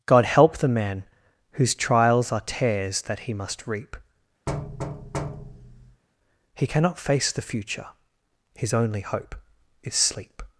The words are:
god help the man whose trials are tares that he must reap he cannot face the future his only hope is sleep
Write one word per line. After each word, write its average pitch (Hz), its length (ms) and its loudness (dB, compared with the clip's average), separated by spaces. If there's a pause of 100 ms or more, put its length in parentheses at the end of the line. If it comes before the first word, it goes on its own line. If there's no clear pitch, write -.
god 123 200 8
help 156 320 6
the 151 100 0
man 101 380 -2 (480)
whose 127 220 2
trials 117 560 4
are 110 100 -2
tares 98 600 -2
that 107 180 -8
he 120 120 -8
must 98 340 -8
reap 110 280 -8 (2500)
he 139 120 -2
cannot 165 320 0
face - 320 0
the - 100 -8
future - 460 -8 (680)
his - 200 -4
only 113 280 0
hope - 340 -8 (480)
is 117 120 -10
sleep - 480 -4 (160)